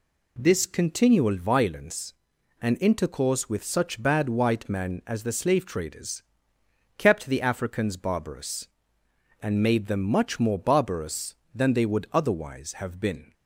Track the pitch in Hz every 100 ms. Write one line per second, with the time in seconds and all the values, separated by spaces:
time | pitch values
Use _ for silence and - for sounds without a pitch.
0 | _ _ _ - 139 185 - - 170 -
1 | 247 220 110 95 92 131 104 73 73 -
2 | - _ _ _ _ _ 120 120 196 220
3 | - - 131 131 - 104 - 175 175 -
4 | 131 151 139 117 120 117 - 95 92 90
5 | - 113 117 - 180 185 185 98 82 -
6 | - - _ _ _ _ _ _ _ -
7 | 208 208 139 131 127 120 117 - 107 92
8 | 95 87 78 65 - - - _ _ _
9 | _ _ _ _ 107 104 107 117 101 101
10 | 98 160 233 - 113 98 117 147 120 87
11 | 76 - - _ _ 110 131 120 113 107
12 | 92 156 143 87 73 65 73 - 95 90
13 | 101 65 - _